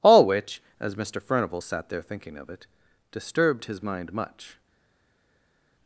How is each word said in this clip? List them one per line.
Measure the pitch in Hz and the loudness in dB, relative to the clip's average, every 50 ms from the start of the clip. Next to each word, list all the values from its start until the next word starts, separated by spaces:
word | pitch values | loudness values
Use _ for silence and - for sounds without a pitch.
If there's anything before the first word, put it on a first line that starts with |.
| - | 10
All | 202 233 214 135 | 10 10 10 8
which, | 95 95 101 - - - - _ _ _ _ | 6 2 -2 -4 -8 -18 -18 _ _ _ _
as | 113 104 101 | -8 -8 -6
Mister | 104 104 - - 101 | -6 -8 -8 -8 -10
Furnival | - - 131 127 107 82 87 87 | -6 -2 -2 -2 -2 -2 -6 -10
sat | - - 90 82 80 - | -8 -8 -8 -10 -8 -8
there | 101 85 | -10 -10
thinking | 80 - 104 98 - 85 76 | -10 -10 -14 -14 -12 -14 -16
of | 73 71 - | -16 -14 -16
it, | 90 - - _ _ _ _ _ _ _ _ _ | -16 -18 -18 _ _ _ _ _ _ _ _ _
disturbed | - 110 - - - 160 165 160 139 113 - | -14 -14 -14 -6 0 2 2 2 0 -2 -6
his | - 110 90 | -10 -10 -8
mind | 98 104 95 90 87 82 | -6 -6 -6 -6 -8 -8
much. | 90 110 101 - - - - - - _ _ _ _ _ _ _ _ _ _ _ _ _ _ _ _ _ _ _ _ _ _ _ _ _ _ | -6 -8 -8 -8 -12 -20 -20 -20 -20 _ _ _ _ _ _ _ _ _ _ _ _ _ _ _ _ _ _ _ _ _ _ _ _ _ _